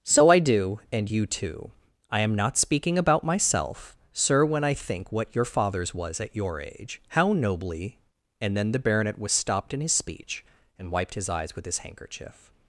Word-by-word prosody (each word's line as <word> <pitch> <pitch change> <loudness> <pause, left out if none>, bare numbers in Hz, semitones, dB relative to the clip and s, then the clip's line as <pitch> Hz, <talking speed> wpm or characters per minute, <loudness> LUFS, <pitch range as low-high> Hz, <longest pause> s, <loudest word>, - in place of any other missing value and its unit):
"So 150 +3 +8
I 175 +1 +10
do; 105 - +1
and 105 -3 -2
you 110 0 -1
too." - - -6 0.4
"I 105 - +1
am 110 0 +1
not 105 +6 0
speaking 160 +4 +2
about 155 -3 +4
myself 170 +5 0 0.2
sir. 140 +1 +4
When 150 -1 -1
I 145 -1 +2
think 95 -7 -8
what 110 0 -4
your 120 - +2
fathers 95 -6 -2
was 85 0 -6
at 110 - -8
your 95 -8 -5
age; - - -12
how 170 +6 +3
nobly" 95 - -3 0.4
And 100 -2 -2
then 105 +1 -1
the 130 - 0
baronet 110 -3 0
was 105 -2 -4
stopped 100 +7 +1
in 140 - -5
his 160 +1 +1
speech, - - -2 0.3
and 90 -2 -12
wiped 90 0 -3
his 100 -3 -5
eyes 80 -2 -5
with - - -12
his - - -2
handkerchief. - - -16
110 Hz, 195 wpm, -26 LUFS, 95-145 Hz, 0.4 s, I